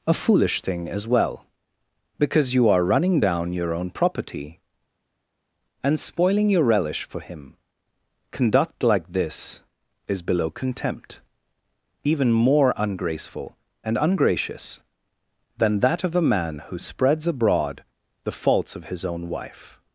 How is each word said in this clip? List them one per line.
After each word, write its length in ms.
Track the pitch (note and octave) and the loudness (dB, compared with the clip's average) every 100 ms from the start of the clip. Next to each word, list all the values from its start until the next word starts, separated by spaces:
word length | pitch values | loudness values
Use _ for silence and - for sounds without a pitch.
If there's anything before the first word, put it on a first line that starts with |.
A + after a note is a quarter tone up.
| - | 0
A 80 | |
foolish 480 | E3 - G3 F#2 - | 0 4 4 4 0
thing 260 | - F2 E2+ | -4 -4 -4
as 180 | F2+ A2 | -6 0
well; 380 | A#2+ E2 B1 _ _ _ _ _ _ _ _ | 2 2 -4 _ _ _ _ _ _ _ _
because 380 | C#3+ D#3+ C3 | 0 0 2
you 120 | B2+ A#2 | 2 4
are 160 | F#2 | 4
running 380 | F2 A#2+ F#3 F3 | 2 2 2 2
down 320 | G2+ F2 F2 | 2 0 -2
your 220 | F2+ E2+ | -4 -2
own 180 | E2 F2+ | -4 -6
property, 720 | - F3+ - - D#2+ D2 D#2+ _ _ _ _ _ _ _ _ _ _ _ _ | -2 -2 -2 -8 -10 -12 -16 _ _ _ _ _ _ _ _ _ _ _ _
and 160 | C#3 D3+ | -2 0
spoiling 520 | - - F3+ G3+ G#3 | -2 0 2 2 2
your 140 | F#3+ | 2
relish 420 | B2+ G#2+ D2+ D2+ | 4 2 2 -6
for 160 | - E2+ | -8 -10
him. 340 | - E2 C2+ - _ _ _ _ _ _ _ | -10 -14 -14 -20 _ _ _ _ _ _ _
Conduct 520 | - A#2+ B2 D#3+ _ | -2 2 4 2 _
like 300 | A#2+ G#2 E2+ | 2 2 0
this 500 | F#2 D#2+ - - - _ _ _ _ - | -4 -2 -6 -10 -12 _ _ _ _ -6
is 160 | G2 | -4
below 260 | E2+ F2+ D#2+ | 0 0 -2
contempt; 720 | - C3 B2 C3 F2 - - _ _ _ _ _ _ _ _ | -4 -6 -4 -6 -6 -14 -20 _ _ _ _ _ _ _ _
even 280 | C#3+ D3+ B2+ | -2 2 2
more 420 | A2+ A#2+ D3 C3+ - | 4 4 4 4 2
ungraceful 800 | G#2 G2 F2 D#2+ - D2+ C#2 _ _ _ | -2 -2 -4 -4 -6 -8 -10 _ _ _
and 120 | A2 A2+ | -4 0
ungracious 840 | D#3+ F#3+ B2 E2+ - - - - _ _ _ _ _ _ _ - | 0 2 2 2 -4 -8 -10 -12 _ _ _ _ _ _ _ -2
than 240 | G#2+ G#2 | 0 2
that 240 | B2 D#3 | 2 2
of 120 | F3 E3+ | -2 0
a 140 | D#3 | 0
man 340 | G2+ E2 D2+ - | 0 -2 -6 -10
who 100 | F2+ | -8
spreads 480 | - - C3 D#3 D#3+ | -8 0 2 2 -2
abroad 560 | C#3 A2 F2 C#2+ C#2 _ _ _ _ | 0 2 2 -2 -8 _ _ _ _
the 100 | - | -10
faults 400 | - - A2 - | -2 2 2 0
of 160 | F#2 E2 | -10 -8
his 160 | F2 F2+ | -6 -4
own 220 | E2+ E2+ | -4 -6
wife. 520 | D#2 - - - - _ | -8 -10 -16 -20 -20 _